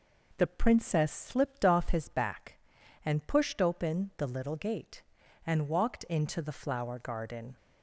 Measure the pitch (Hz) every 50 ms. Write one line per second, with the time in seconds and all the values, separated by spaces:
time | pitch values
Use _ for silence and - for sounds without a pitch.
0 | _ _ _ _ _ _ - - 185 - _ - - 226 233 233 - - - 165
1 | 151 156 - - - - - 247 277 - _ - - 185 175 175 - - - 165
2 | 147 - - 131 117 104 - - _ - - _ _ _ _ _ - - - _
3 | - 156 151 151 - - - 294 294 - - - 185 170 175 - 175 156 160 180
4 | 196 196 _ - 147 127 123 131 131 139 156 151 - 214 226 160 - _ - -
5 | _ _ _ _ _ _ _ _ - 165 165 156 147 143 156 175 214 247 - -
6 | - - 170 156 151 147 - 175 151 147 143 - - 151 127 123 120 120 123 123
7 | - - 117 113 113 110 120 117 113 123 127 _ _ _ _ _